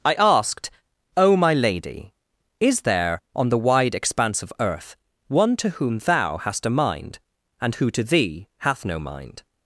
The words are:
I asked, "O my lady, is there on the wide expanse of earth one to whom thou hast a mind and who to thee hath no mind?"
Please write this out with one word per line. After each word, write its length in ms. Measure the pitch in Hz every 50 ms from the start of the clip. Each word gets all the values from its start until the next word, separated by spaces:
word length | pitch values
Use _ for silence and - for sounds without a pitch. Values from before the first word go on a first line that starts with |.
| _
I 100 | 147 160
asked, 560 | - 208 214 180 113 107 - - - - - _ _ _ _ _ _ _ _ _
"O 220 | 180 185 196 196
my 160 | 185 175 165 156
lady, 600 | 143 120 110 92 87 80 69 62 - - - _ _ _ _ _ _ _ _ _ _
is 220 | 226 262 262 -
there 400 | _ 120 101 87 87 85 85 - _ _ _
on 140 | - 127 120
the 80 | 120
wide 380 | 117 110 127 127 131 131 123 -
expanse 460 | - - - - - 117 110 104 - -
of 100 | - - -
earth 360 | 120 98 80 76 - - - _ _ _ _ _ _
one 280 | _ 131 165 214 233 247
to 120 | - - -
whom 300 | 165 - 147 123 113 110
thou 380 | - - 175 156 101 80 76
hast 280 | - - 104 101 - -
a 40 | 117
mind 500 | 120 143 151 113 82 73 76 - - - _ _ _ _ _ _ _ _
and 140 | 120 117 117
who 160 | - 139 117
to 120 | - - 113
thee 440 | 117 165 170 120 87 78 82 98 _ _ _
hath 240 | - 139 135 - -
no 140 | 98 85 80
mind?" 440 | 76 69 71 69 67 - - - _ _ _ _ _